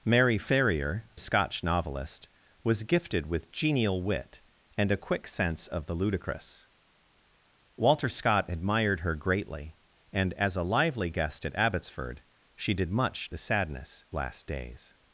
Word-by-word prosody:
Mary 120 0 +6
Ferrier, 110 - +2
Scotch - - +2
novelist, 80 -5 -2 0.4
was 115 -1 +3
gifted 110 - +1
with 85 0 -4
genial 115 -12 +2
wit 100 +1 -3 0.3
and 100 -1 +2
a 100 - +3
quick - - -3
sense 80 -2 0
of 85 -4 -5
the 85 - -5
ludicrous. 95 +2 -3 1.1
Walter - - +5
Scott - - +3
admired 100 +1 +1
her 80 -3 -1
greatly, 80 -3 -2 0.4
and 95 -2 +1
as 100 -1 +1
a 90 - 0
lively 110 - +2
guest 75 -2 -3
at - - -4
Abbotsford 60 -2 -1 0.3
she 105 - 0
did 95 -3 -1
much 125 +6 0
the - - -8
sadness 70 -4 -2
last - - -5
days. 60 -3 -9
95 Hz, 140 wpm, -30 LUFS, 80-110 Hz, 1.1 s, Mary